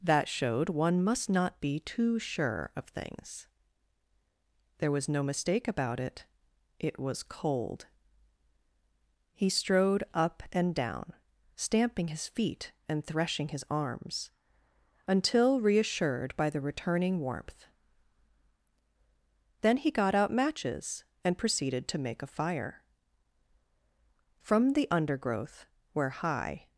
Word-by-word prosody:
That 155 -4 +5
showed 130 +4 0
one 170 +4 +3
must 230 +3 +1
not 180 -2 +1
be 145 +1 -2
too 235 +6 0
sure - - -2
of - - -7
things. - - -11 1.3
There 150 -3 +1
was 140 +1 -1
no 145 -1 +1
mistake 175 - 0
about 135 - -1
it, 130 0 -7 0.5
it - - -4
was - - -4
cold. - - -4 1.5
He 195 - +1
strode 190 +1 +4
up 165 0 0
and 180 -1 +2
down, - - -4 0.4
stamping 225 -6 +2
his 155 -1 -5
feet 215 -7 -3 0.2
and 150 0 -2
threshing 160 -2 -1
his 145 -4 -7
arms, 150 -4 -3 0.8
until 240 +8 +5
reassured 195 - +2
by 155 0 +2
the 150 -1 -3
returning 175 +5 0
warmth. 130 -4 -7 2.0
Then 220 +3 +6
he 305 +3 +1
got 200 -6 +3
out 200 0 +4
matches 270 +6 -1 0.2
and 180 0 +2
proceeded 135 - 0
to 175 - -1
make 125 -1 -5
a - - -6
fire. 155 - -4 1.5
From 230 +5 +4
the 295 0 +3
undergrowth, 135 -9 -1 0.3
where 140 -3 0
high 125 - -4
170 Hz, 120 wpm, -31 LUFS, 145-205 Hz, 2.0 s, Then